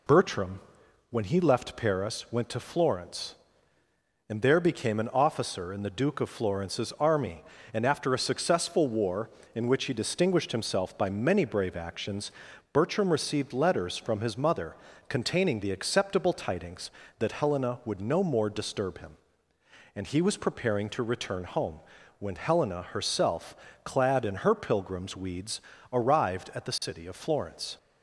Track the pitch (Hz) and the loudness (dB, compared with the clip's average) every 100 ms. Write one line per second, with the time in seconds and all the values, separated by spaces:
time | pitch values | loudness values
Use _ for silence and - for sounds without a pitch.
0 | - 156 185 - 90 98 - - - _ | 8 6 6 -2 -4 -6 -14 -20 -20 _
1 | _ 117 95 175 170 123 - - 113 92 | _ -4 2 4 6 6 2 -2 0 2
2 | 101 - - 117 113 - - 170 160 92 | -2 -6 -4 -4 -2 -6 -4 2 2 2
3 | 87 - - - _ _ _ _ _ _ | -6 -10 -12 -14 _ _ _ _ _ _
4 | _ _ _ 107 127 170 170 143 120 107 | _ _ _ 2 4 6 4 2 0 0
5 | 113 127 151 147 123 - 90 101 101 92 | 2 4 4 2 -6 -6 -6 -4 -6 0
6 | 143 - 127 - 110 98 95 - 113 - | -2 0 -6 0 0 0 -2 -4 -6 0
7 | 151 156 104 82 - - - 113 120 143 | 2 2 0 -8 -18 -20 -6 0 2 2
8 | 139 127 - 123 - 170 - 190 143 110 | 0 0 0 -2 2 2 2 2 2 2
9 | 95 92 113 - - 117 120 135 - 120 | 2 0 -6 -12 -10 -4 2 2 0 -4
10 | 107 - 180 175 - 117 - 98 92 - | -4 2 2 2 0 -4 -2 -2 -2 -2
11 | 98 101 131 208 139 104 92 87 85 - | -2 0 2 2 2 0 -2 -4 -8 -8
12 | - 98 - - - - _ 143 175 - | -6 -6 -8 -14 -20 -20 _ 2 2 2
13 | 190 151 - 147 135 123 165 139 90 - | 2 2 0 -2 -2 2 2 2 -2 -6
14 | - 107 117 110 151 156 82 - - - | -2 -2 -2 0 0 0 -4 -10 -20 -20
15 | _ 127 113 175 190 113 98 95 - 196 | _ -4 0 2 2 0 -2 -4 0 0
16 | 196 190 175 - - 90 87 92 - - | 2 0 0 -2 -4 -6 -6 -12 -16 -16
17 | - _ 110 - 147 143 123 123 113 95 | -20 _ -2 0 2 2 0 -4 -6 -4
18 | 107 165 190 117 107 104 - - 95 - | 0 0 2 2 0 -2 -6 -4 -6 -6
19 | 78 76 _ _ _ _ _ - - - | -18 -20 _ _ _ _ _ -20 -14 -10
20 | 101 143 180 - - - 117 101 104 - | -2 2 2 0 -4 0 -2 0 -2 -4
21 | 113 123 - 95 90 165 107 78 - - | -2 -4 -4 -6 -4 -4 -4 -8 -20 -20
22 | - _ 101 90 - 170 123 87 90 104 | -20 _ -8 -6 0 2 2 -4 -6 -6
23 | - - 147 82 - - - - - 135 | -4 0 0 0 -10 -20 -20 -16 -4 2
24 | 131 135 113 98 190 220 - 107 92 92 | 4 4 0 0 2 0 2 0 0 -6
25 | 92 95 92 90 107 - - - - 123 | -6 -8 -6 -6 -8 -10 -12 -20 -4 0
26 | 117 151 107 92 - 117 - - - 85 | 4 4 2 -2 -8 -10 -6 -6 -6 -8
27 | 85 - - 147 82 - - - _ _ | -12 -8 -2 -2 -2 -8 -12 -12 _ _